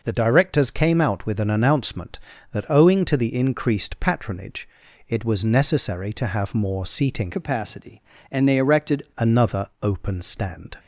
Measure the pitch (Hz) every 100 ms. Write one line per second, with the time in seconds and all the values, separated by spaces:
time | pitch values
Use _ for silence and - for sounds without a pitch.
0 | - 104 113 139 185 151 135 - 160 165
1 | 147 95 - 104 104 107 123 147 - 92
2 | 85 - - - - 104 - 147 175 190
3 | 180 143 117 123 131 127 123 107 - -
4 | - - - 90 98 - - _ - _
5 | - 113 113 104 110 120 143 - - 90
6 | 98 - 113 104 101 110 98 95 92 -
7 | 139 - 95 151 - 123 107 - - -
8 | _ - - 135 135 135 135 151 - 147
9 | - - 113 117 113 98 98 _ 107 98
10 | - 92 - - 98 76 - -